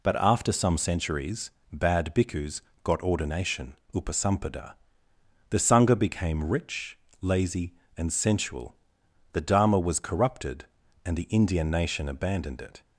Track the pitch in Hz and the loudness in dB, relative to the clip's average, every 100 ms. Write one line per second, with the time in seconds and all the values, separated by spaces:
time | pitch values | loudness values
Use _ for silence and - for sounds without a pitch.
0 | 98 - 98 120 - 101 95 80 - 87 | 0 2 4 4 2 0 0 0 0 -2
1 | - 76 69 113 - _ _ 73 87 87 | -2 -4 -4 -8 -12 _ _ -2 2 2
2 | 78 117 120 76 73 - _ _ - 82 | 0 0 0 -2 -6 -10 _ _ -2 0
3 | 90 85 76 80 92 - 64 - _ 92 | 0 0 -2 -4 -4 -6 -10 -16 _ -6
4 | - - 101 98 71 - - - _ _ | -4 -2 0 0 -2 -10 -14 -20 _ _
5 | _ _ _ _ _ 107 - 120 120 113 | _ _ _ _ _ 0 4 6 6 4
6 | 101 - 82 78 78 135 - - - - | 2 -2 -2 -2 0 -2 -4 -12 -12 -18
7 | _ _ 92 92 92 90 87 _ _ - | _ _ 0 2 2 -2 -6 _ _ -6
8 | 82 - 117 101 - 65 60 _ _ _ | -2 0 2 2 0 -8 -12 _ _ _
9 | _ _ _ - 78 101 107 101 87 80 | _ _ _ -6 2 4 6 4 2 -2
10 | - 87 127 - 69 64 - _ _ _ | -4 0 0 -2 -8 -8 -16 _ _ _
11 | - 82 87 110 101 87 80 82 85 - | -6 -4 0 2 4 2 0 0 -2 -2
12 | 71 67 90 98 73 62 64 - _ | -6 -4 -4 -4 -6 -10 -14 -18 _